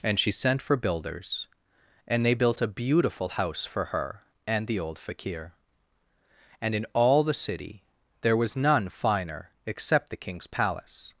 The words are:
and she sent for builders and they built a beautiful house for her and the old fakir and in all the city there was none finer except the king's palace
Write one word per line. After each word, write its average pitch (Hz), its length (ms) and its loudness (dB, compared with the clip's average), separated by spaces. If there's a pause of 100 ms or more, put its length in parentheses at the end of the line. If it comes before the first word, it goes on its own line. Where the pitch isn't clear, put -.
and 104 160 2
she - 120 2
sent 131 300 2
for - 140 0
builders 85 720 -4 (600)
and 117 180 2
they 120 80 4
built 120 280 2
a 113 60 2
beautiful 120 640 0
house 87 360 -2
for - 200 -4
her - 380 -4 (220)
and 110 220 -2
the 110 120 -2
old 80 200 -6
fakir 85 540 -10 (1080)
and 110 140 -2
in 107 180 -2
all 131 300 6
the 151 100 0
city 85 500 -4 (380)
there 113 160 4
was 117 180 2
none 131 340 2
finer 87 600 -2 (160)
except - 440 0
the - 80 -8
king's 90 280 -10
palace - 640 -4 (100)